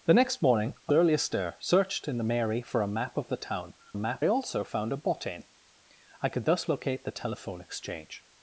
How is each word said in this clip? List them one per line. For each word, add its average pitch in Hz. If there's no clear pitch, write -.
The 170
next 254
morning 113
I 143
early 160
astir, 101
searched -
in 127
the 117
mairie 117
for 117
a 104
map 110
of 139
the 127
town, 90
map 113
I 151
also 208
found 110
a 135
Bottin: 107
I -
could 117
thus 170
locate 135
the -
Telephone 101
Exchange. -